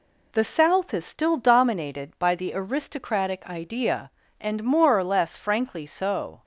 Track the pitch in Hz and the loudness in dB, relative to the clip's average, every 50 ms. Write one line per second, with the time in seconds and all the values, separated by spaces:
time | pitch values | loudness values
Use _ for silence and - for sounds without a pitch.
0 | _ _ _ _ _ _ _ 220 220 - - - 320 330 359 381 349 - - 175 | _ _ _ _ _ _ _ -2 -2 0 4 4 4 6 4 2 0 0 -6 -6
1 | 165 - - - 311 330 330 262 - 247 233 247 254 247 214 180 151 143 139 147 | -6 -8 -6 -2 0 0 0 2 4 6 6 6 4 2 0 -4 -6 -6 -8 -10
2 | 139 156 _ _ 180 180 180 175 185 175 - 190 190 190 247 294 285 - - 262 | -12 -12 _ _ 0 0 0 0 -4 -4 -4 -6 -4 -4 -4 -4 -4 -6 -10 -10
3 | - - 226 196 190 190 190 185 - - 180 170 170 175 226 247 254 196 139 110 | -6 -2 -2 0 0 -2 -4 -6 -8 -12 -10 -10 -8 -8 -6 -2 -2 -2 -2 -2
4 | 131 - _ _ _ _ _ _ - 214 214 214 214 240 285 330 330 302 240 196 | -6 -14 _ _ _ _ _ _ -6 -4 -4 -2 0 0 2 4 4 4 4 2
5 | 180 180 196 196 170 - - - - 208 208 226 254 247 - 170 147 147 - - | 2 2 2 0 0 0 -6 -8 -2 -2 0 0 -2 -4 -6 -10 -10 -10 -8 -4
6 | 185 196 202 165 117 85 80 - _ | -2 -2 -2 -2 -4 -6 -12 -16 _